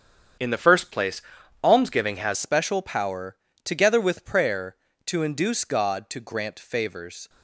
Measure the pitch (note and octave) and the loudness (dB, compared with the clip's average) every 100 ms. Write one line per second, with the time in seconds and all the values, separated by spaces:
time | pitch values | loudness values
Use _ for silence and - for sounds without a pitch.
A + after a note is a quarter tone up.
0 | _ _ _ _ B2 A#2 E3+ F3+ - - | _ _ _ _ -4 2 4 4 2 -4
1 | G2 - - - - _ D#3+ A#3+ B3+ B2 | -4 -4 -18 -20 -20 _ 4 4 4 0
2 | G#2 F#2+ G#2+ G2 - D3 - G3 - A2+ | -2 -4 -4 -4 -2 -2 0 -6 -4 -4
3 | G2+ F#2 F#2 - _ _ - D3+ G3+ A#3 | -4 -6 -10 -14 _ _ -10 2 4 4
4 | F#3 E3+ - G3 C3+ G2 F#2 _ _ _ | 2 -2 -2 0 0 -2 -6 _ _ _
5 | - E3+ D#3 C#3 G3 A#3 - A#2+ G2+ G2 | -6 -2 -2 0 -2 -2 -2 0 0 -2
6 | G#2+ - A2+ A2 G#2+ - - A#2+ G#2+ F2 | -6 -14 -8 -6 -6 -10 -6 -4 -4 -6
7 | F2 - - _ | -14 -14 -20 _